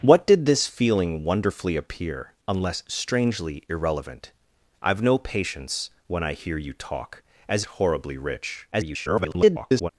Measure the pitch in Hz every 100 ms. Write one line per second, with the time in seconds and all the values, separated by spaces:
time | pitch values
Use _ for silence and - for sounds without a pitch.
0 | 123 175 - 196 143 139 - - 120 101
1 | 85 80 78 98 101 - 92 78 - -
2 | 85 67 - _ - 95 92 - - -
3 | - 123 120 110 80 73 - 82 80 76
4 | 69 62 - _ _ _ _ _ - 98
5 | 123 131 - 104 90 - 67 - - _
6 | _ 85 80 71 90 78 71 - - 65
7 | - - _ _ - 202 - - 92 73
8 | 71 67 71 65 - - - 110 151 147
9 | - - 151 170 - 165 117 131 87